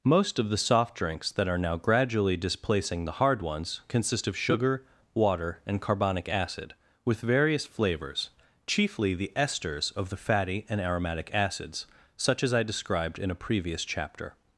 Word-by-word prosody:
Most 180 +5 +5
of 110 -4 +1
the 105 - +1
"soft 120 +1 +4
drinks" 80 -4 -3
that 100 -2 0
are 90 0 0
now 85 -2 0
gradually 110 0 +3
displacing 95 -1 -1
the 80 +8 -7
hard 135 -7 +4
ones 80 +2 -5
consist 120 -3 +1
of - - -4
sugar, 130 +2 +2 0.3
water 90 -6 +1
and 100 0 -2
carbonic 100 -4 0
acid, - - -2 0.3
with 115 -3 +1
various 145 +5 +3
flavors, 100 - -2 0.4
chiefly 115 - +2
the 95 +2 -4
esters 105 - 0
of 100 -2 -3
the 105 - -6
fatty 100 +1 0
and 105 -2 -1
aromatic 90 -3 -2
acids, 100 -3 -1 0.3
such - - +2
as 125 - +1
I 115 -1 +5
described 95 -6 -2
in 100 - -2
a 90 - -3
previous 90 -4 -2
chapter. - - -6
100 Hz, 165 wpm, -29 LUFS, 90-120 Hz, 0.4 s, Most